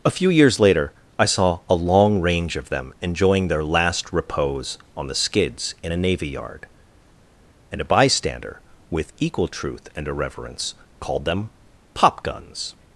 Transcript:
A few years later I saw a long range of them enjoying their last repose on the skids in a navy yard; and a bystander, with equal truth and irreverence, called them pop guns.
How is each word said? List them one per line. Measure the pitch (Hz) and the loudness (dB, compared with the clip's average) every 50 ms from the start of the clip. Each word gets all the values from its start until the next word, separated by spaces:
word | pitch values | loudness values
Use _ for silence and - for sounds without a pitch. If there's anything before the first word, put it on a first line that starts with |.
| _ | _
A | - | 0
few | - - 180 190 | 0 2 2 4
years | 175 156 147 131 104 - | 6 6 6 6 6 6
later | 107 98 87 80 71 71 _ _ _ _ _ - | 6 6 6 4 0 -4 _ _ _ _ _ 0
I | 104 | 0
saw | - - - 95 90 85 82 _ - | 2 2 2 2 2 2 -2 _ -2
a | 92 | 0
long | 85 87 87 90 98 101 107 107 95 | 0 2 4 6 6 6 4 4 2
range | 82 87 87 85 85 78 - | 0 0 0 0 -2 -4 -6
of | 78 67 - | -8 -6 -6
them | - 67 65 65 - _ | -6 -6 -6 -10 -12 _
enjoying | 92 90 85 80 98 95 98 98 95 85 | -6 -4 0 2 2 4 4 2 2 0
their | 78 78 78 | -2 -2 -2
last | 76 80 82 85 87 - - - - | 0 2 2 2 2 -2 -4 -8 -4
repose | - 82 - - - - 73 69 69 67 65 - - - - _ _ | -4 -4 -4 -2 -4 -2 -2 -2 -4 -6 -8 -10 -12 -14 -18 _ _
on | 78 71 | -12 -10
the | 67 67 | -8 -4
skids | - - - - 107 90 67 60 - - - - _ - | -4 -4 -2 0 0 0 0 -4 -8 -10 -10 -10 _ -8
in | 85 | -6
a | 85 | -4
navy | 87 90 92 90 85 80 73 | -2 0 0 -2 -2 -4 -8
yard; | 67 62 57 - - - - _ _ _ _ _ _ _ _ _ _ _ _ _ _ _ _ _ _ _ _ _ | -8 -10 -12 -12 -16 -16 -20 _ _ _ _ _ _ _ _ _ _ _ _ _ _ _ _ _ _ _ _ _
and | - 98 | -8 -8
a | - - | 0 2
bystander, | 92 104 135 139 - - - - 62 62 - 52 - - _ _ - _ _ _ | 4 4 6 4 2 0 -2 -6 -8 -8 -12 -14 -16 -18 _ _ -20 _ _ _
with | 85 78 76 - _ - | -4 -4 -4 -6 _ -6
equal | 147 165 - - 90 76 | -6 -4 0 -2 -2 -2
truth | - - - 71 60 55 _ - _ | -4 -8 -8 -8 -8 -10 _ -14 _
and | - 73 73 | -8 -6 -6
irreverence, | 71 71 71 67 - - 60 60 62 - - - - - - _ _ - | -4 -4 -6 -6 -6 -12 -14 -14 -12 -10 -10 -10 -10 -14 -20 _ _ -12
called | - - 65 69 71 | -8 -6 -6 -4 -2
them | 82 85 98 110 113 _ _ _ _ _ _ _ _ _ | -2 -2 -2 -4 -8 _ _ _ _ _ _ _ _ _
pop | - - 170 - - - | 4 4 4 4 2 -8
guns. | - - - - - - - - - - _ _ _ _ | -8 -8 -8 -14 -18 -14 -12 -12 -14 -14 _ _ _ _